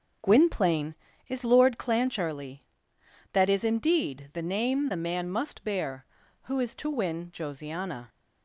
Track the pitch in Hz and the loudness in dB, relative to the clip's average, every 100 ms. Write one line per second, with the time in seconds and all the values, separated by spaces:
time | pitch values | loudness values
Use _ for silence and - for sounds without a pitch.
0 | _ _ - 233 330 - 185 156 147 - | _ _ 4 6 6 4 2 2 -2 -8
1 | _ _ _ 247 233 247 254 233 - 226 | _ _ _ -6 4 6 6 2 -2 0
2 | 254 - 165 147 139 139 _ _ _ _ | 0 -2 -4 -4 -10 -12 _ _ _ _
3 | _ - _ 190 190 196 220 226 302 339 | _ -20 _ 2 4 4 2 2 2 2
4 | 170 135 143 170 165 196 240 269 285 175 | 0 -6 -10 -6 -4 -2 0 0 0 -2
5 | 170 180 175 196 285 - - 202 147 131 | -2 -2 -2 -4 -4 -8 -4 -2 -4 -6
6 | _ _ _ _ - 269 240 - 302 277 | _ _ _ _ -6 -2 -2 -4 -4 -2
7 | 185 160 175 - 151 139 151 165 190 127 | -2 -4 -8 -8 -8 -6 -8 -6 -6 -8
8 | 120 _ _ _ | -10 _ _ _